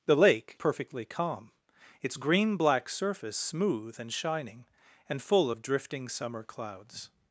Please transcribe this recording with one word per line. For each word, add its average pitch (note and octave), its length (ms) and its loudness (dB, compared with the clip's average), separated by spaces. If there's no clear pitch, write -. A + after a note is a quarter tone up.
The D#3 80 8
lake C#3+ 420 4
perfectly C3+ 500 -2
calm, A#2+ 480 -6
its C3 140 -4
green F#3+ 400 2
black D3 320 4
surface F#3+ 480 -6
smooth C3 640 -2
and A2+ 120 -8
shining, B2 520 -6
and C#3 120 -4
full F3+ 280 4
of A2+ 140 -4
drifting C3 440 -2
summer A#2 360 -8
clouds. G#2 640 -14